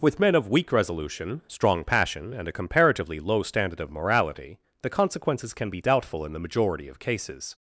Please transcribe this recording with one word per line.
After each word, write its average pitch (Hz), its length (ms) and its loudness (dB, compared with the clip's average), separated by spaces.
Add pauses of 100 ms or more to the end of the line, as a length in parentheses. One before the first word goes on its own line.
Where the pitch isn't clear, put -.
With 151 180 4
men 202 140 6
of 147 140 4
weak 147 240 2
resolution, 90 760 -2
strong 92 360 2
passion, 98 500 0
and 95 140 -8
a 85 40 -4
comparatively 120 680 2
low 98 240 2
standard 90 360 -2
of 78 120 -6
morality, 78 680 0 (240)
the 131 80 -4
consequences 151 640 -2
can 107 160 -6
be 90 100 -6
doubtful 113 480 0
in 76 80 -8
the 80 60 -8
majority 87 480 -2
of 67 140 -18
cases. 101 560 -8 (200)